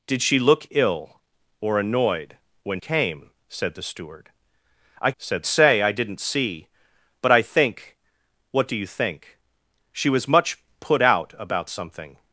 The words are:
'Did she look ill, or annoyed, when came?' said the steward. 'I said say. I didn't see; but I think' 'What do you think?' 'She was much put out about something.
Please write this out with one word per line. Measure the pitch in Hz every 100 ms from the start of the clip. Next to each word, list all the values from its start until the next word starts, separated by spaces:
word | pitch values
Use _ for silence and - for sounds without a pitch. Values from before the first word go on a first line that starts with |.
| -
'Did | 131
she | - 135
look | 127 156 -
ill, | 147 117 82 76 _ _ _ _ _
or | 107 104
annoyed, | 101 123 117 87 73 - _ _
when | 98 92
came?' | - 160 107 73 71 _ _
said | - 92
the | 87
steward. | 87 - 78 78 _ _ _ _ _ _ _ _
'I | 135 -
said | - 92
say. | - - 151 113
I | 104
didn't | 104 107 95
see; | - 143 120 82 - _ _ _ _ _
but | 127
I | 120
think' | 110 - 131 - - _ _ _ _ _ _
'What | 135 131
do | 113
you | 95
think?' | - 113 76 - _ _ _ _ _ _
'She | - 143
was | 131 139
much | 160 170 - _ _
put | - 143
out | 123 98 78 -
about | 98 95 82
something. | - 85 - 76 67 _